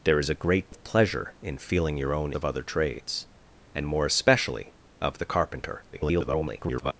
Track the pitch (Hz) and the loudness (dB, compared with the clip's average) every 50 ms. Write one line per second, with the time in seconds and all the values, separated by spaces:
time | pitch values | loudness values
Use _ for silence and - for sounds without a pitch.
0 | - - 78 73 71 71 76 - - 85 90 95 - - - - - - - 113 | 6 4 4 4 4 0 -2 0 2 2 2 2 0 -4 -18 -18 -14 0 4 4
1 | 110 92 - 58 52 - - - - 90 69 67 - - 90 90 82 78 76 71 | 4 4 2 -6 -8 -8 -12 -10 -8 -8 -8 -8 -4 0 0 2 2 2 0 -2
2 | 69 69 71 76 76 73 69 73 76 73 67 69 67 - - 80 78 71 58 57 | 0 0 0 0 -2 -2 -4 -2 -2 -2 -2 -4 -6 -4 0 0 0 0 -2 -6
3 | - - - - - - - - - - - - - - - 73 73 73 76 76 | -8 -8 -8 -8 -8 -12 -20 -20 -20 -20 -20 -20 -20 -10 -6 -6 -4 0 0 2
4 | 73 73 - - - 131 131 120 - - 65 50 - - - - - - - - | 2 2 2 4 6 6 6 6 2 -4 -6 -8 -10 -12 -18 -20 -20 -20 -8 -4
5 | - 71 - - - - - 90 85 - - 65 - - - - - - - - | -4 -4 -2 -4 -6 -2 0 0 0 0 -2 -10 -8 -8 -10 -12 -14 -16 -8 -4
6 | 78 76 87 87 78 - 69 78 78 71 53 - - - 64 62 65 69 - | 0 2 2 2 2 0 -2 -2 -2 -4 -6 -4 -4 -4 -4 -2 -4 -4 -4